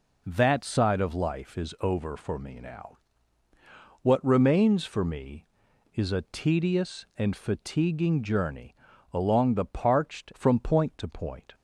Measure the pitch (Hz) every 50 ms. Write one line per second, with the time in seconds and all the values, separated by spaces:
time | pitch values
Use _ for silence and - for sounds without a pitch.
0 | _ _ _ _ _ 101 87 90 123 131 143 127 - - - 135 117 107 101 95
1 | 98 87 80 90 90 80 69 67 67 - - 92 85 80 - _ - 95 92 87
2 | 76 78 71 - - - 82 69 67 67 64 60 62 64 62 - - - - _
3 | _ _ _ _ _ _ _ _ _ _ _ _ _ - - - - - - _
4 | _ 123 131 - - 131 127 127 127 131 151 185 220 220 208 185 - - - 110
5 | 92 85 78 71 65 67 71 76 _ _ _ _ _ _ _ _ _ _ _ -
6 | 104 87 98 92 90 _ - - - 156 160 170 165 180 180 180 180 - - -
7 | - _ _ - 107 - - - - - 101 - _ - - 151 160 180 165 151
8 | 170 170 165 147 113 101 107 104 92 78 67 64 62 - _ _ _ _ - _
9 | _ _ - 87 92 101 107 117 127 127 117 101 92 - - - - 120 123 143
10 | 160 _ - - - - - - - 131 123 117 - - 160 156 156 - _ -
11 | - 85 - - 87 76 65 65 _ - - _